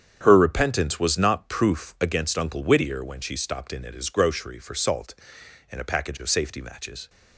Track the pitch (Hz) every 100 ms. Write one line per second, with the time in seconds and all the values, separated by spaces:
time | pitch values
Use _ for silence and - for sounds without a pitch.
0 | _ _ 110 98 85 - 143 127 78 -
1 | 85 78 101 92 _ - 113 85 - -
2 | 90 85 80 - 82 71 69 147 69 65
3 | 65 67 - - - 67 64 67 60 62
4 | - 101 85 76 - 62 - - - 71
5 | - - - - - - _ 65 64 76
6 | 71 69 64 90 73 67 60 - - 60
7 | - _ _